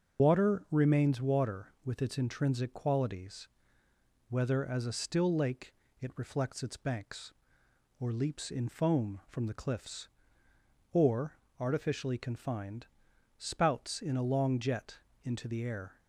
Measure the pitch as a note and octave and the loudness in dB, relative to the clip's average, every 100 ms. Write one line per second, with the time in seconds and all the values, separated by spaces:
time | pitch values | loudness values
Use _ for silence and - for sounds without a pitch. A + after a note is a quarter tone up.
0 | _ - C#3+ F3 G3+ G3 - D3+ D3 D3 | _ 4 6 6 4 2 0 4 6 6
1 | D3 B2 C3 C3+ B2 G2 - _ B2+ A#2 | 4 2 2 2 2 -4 -12 _ -8 -4
2 | B2+ - B2 - C#3+ B2 B2+ - D3 C#3 | -2 -2 -2 0 0 2 -2 -4 0 2
3 | B2 F#2+ F#2+ - - _ _ _ _ _ | 0 -4 -12 -16 -20 _ _ _ _ _
4 | _ _ _ B2 B2 C3+ C#3 B2+ A#2+ - | _ _ _ 0 2 0 0 -4 -4 -6
5 | - E3+ F3+ D#3+ C3+ B2+ - _ _ _ | -2 2 2 2 0 -2 -12 _ _ _
6 | B2+ - A#2+ D3 - - B2 - C#3+ A#2 | -10 -8 -6 -4 -4 -4 -10 -6 -4 -4
7 | - - - _ _ _ _ _ _ _ | -6 -16 -16 _ _ _ _ _ _ _
8 | B2 A#2 D3 - - C3 A#2 - D#3+ D#3 | -4 -2 -2 -4 -8 -6 -6 0 2 2
9 | G#2+ G2 - - A2+ - - A2+ - - | 0 -6 -10 -4 -4 -4 -4 -4 -6 -14
10 | - _ _ _ _ _ _ _ _ E3+ | -16 _ _ _ _ _ _ _ _ 4
11 | C#3+ A2+ D3+ - _ _ B2+ D3 D#3 C#3 | 4 4 -4 -10 _ _ -2 0 -2 -2
12 | C3+ B2 - A#2 - A2 G2 A2 - _ | -4 -4 -4 -6 -4 -6 -6 -12 -14 _
13 | _ _ _ _ - - E3 B2 - - | _ _ _ _ -12 2 2 2 -6 -8
14 | F3 C3 B2 C3+ C3+ B2+ A#2+ A#2 - - | -4 -2 0 2 2 2 0 -2 -6 -20
15 | _ _ B2+ A#2 A#2 A2+ A#2+ G#2+ F#2+ _ | _ _ -6 -6 -4 -6 -4 -6 -10 _